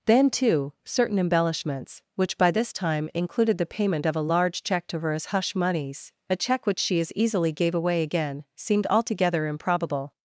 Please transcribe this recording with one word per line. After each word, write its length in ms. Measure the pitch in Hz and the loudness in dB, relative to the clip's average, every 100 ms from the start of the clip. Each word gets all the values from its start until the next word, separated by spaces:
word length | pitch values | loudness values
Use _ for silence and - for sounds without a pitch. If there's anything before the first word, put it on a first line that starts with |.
Then, 240 | - 240 277 | 6 6 4
too, 440 | - 254 156 139 _ | 4 2 2 0 _
certain 360 | - - 240 202 | -4 0 2 2
embellishments, 800 | 175 170 165 160 151 135 - - _ | 2 2 2 -2 -4 -6 -8 -14 _
which 220 | - 185 - | -2 -2 2
by 120 | 180 | 2
this 240 | 190 233 | 2 -2
time 360 | - 175 151 156 | -2 -2 -2 -2
included 440 | 170 175 - 226 175 | -4 -2 0 2 2
the 80 | |
payment 400 | 170 - 202 156 | -2 -2 0 0
of 100 | 160 | 0
a 60 | 156 | -2
large 420 | 151 170 180 - | 0 2 0 -2
check 240 | - 180 - | -4 -4 -2
to 120 | 165 | -4
her 140 | 160 | -2
as 120 | 156 | -4
hush 300 | - 196 - | -2 -2 -2
moneys, 560 | 185 180 175 139 139 - _ _ | -2 0 0 -4 -8 -12 _ _
a 60 | |
check 300 | 185 - 254 | -4 0 -2
which 140 | - 190 | 0 -2
she 200 | - 170 | 0 0
as 140 | 165 | 0
easily 360 | - 226 202 165 | 0 0 2 0
gave 240 | 156 170 | 0 0
away 260 | 170 175 175 | 0 0 0
again, 440 | 156 170 151 139 - | 0 -2 -2 -6 -12
seemed 320 | - - 208 202 | -12 0 0 2
altogether 560 | 214 233 190 175 165 | 2 2 0 2 2
improbable. 680 | 156 151 - 175 160 143 135 _ _ | -2 -2 -2 -2 0 -4 -6 _ _